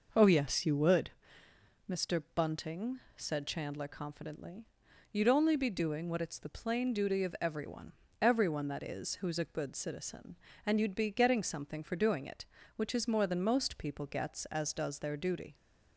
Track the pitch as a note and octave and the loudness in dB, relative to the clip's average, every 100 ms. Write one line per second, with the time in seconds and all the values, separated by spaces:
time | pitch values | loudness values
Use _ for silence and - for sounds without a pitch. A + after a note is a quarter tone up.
0 | _ - G3+ D#3+ C#3 - E3 C#3+ D#3 F3+ | _ 8 8 8 4 0 2 4 6 6
1 | - - - - - - _ _ - F3+ | 4 -12 -20 -20 -20 -20 _ _ -8 -6
2 | - E3+ - - D#3+ D#3 D#3+ E3 A#3 B3+ | -2 -4 -2 -2 -2 -2 -6 -6 -6 -6
3 | - - - D3+ C#3+ - D3 D3 D3 - | -12 -14 -6 -4 -4 -6 -6 -6 -8 -8
4 | D3 - D#3+ D3 E3+ F#3+ A3+ _ _ - | -10 -8 -12 -10 -14 -14 -18 _ _ -20
5 | _ G#3 G#3+ C#4 D#4+ D4+ C4 F3+ E3 D3+ | _ 2 4 6 4 2 0 0 -2 -2
6 | E3+ E3 E3 - - - A3+ A#3+ B3+ G#3+ | -4 -4 -4 -8 -12 -8 -4 0 0 0
7 | G3+ F#3+ F#3 - E3+ D3+ - - - - | 0 2 0 -2 -4 -4 -8 -10 -14 -18
8 | - _ A3 A3+ F#3+ D3 C#3+ C#3 C#3+ - | -20 _ 4 4 2 2 -2 -4 -6 -6
9 | - - F3+ E3 E3 - C#3 - F3 C3 | -6 -4 -2 -2 -4 -4 -6 -6 -8 -8
10 | - - - F3 - - - G#3+ G#3+ F#3+ | -10 -14 -16 -20 -20 -8 0 2 2 0
11 | G#3+ G3 B3 B3 - D3+ C#3+ D#3 D3+ F3 | -2 4 4 4 0 -6 -6 -8 -6 0
12 | A3 D#3+ C3+ - - - - - A3 A#3+ | 2 0 -4 -12 -16 -18 -16 -6 -2 -2
13 | A3+ A3 G3 F3+ G3 C4 - - D3+ - | 0 2 2 2 2 2 0 -4 -8 -6
14 | C#3+ C3+ C3 - - D#3 D3+ - D3 C#3+ | -6 -4 -4 -6 -6 -4 -4 -4 -6 -4
15 | D3 D3 F#3 F3 - - _ _ _ | -6 -4 -2 -4 -8 -16 _ _ _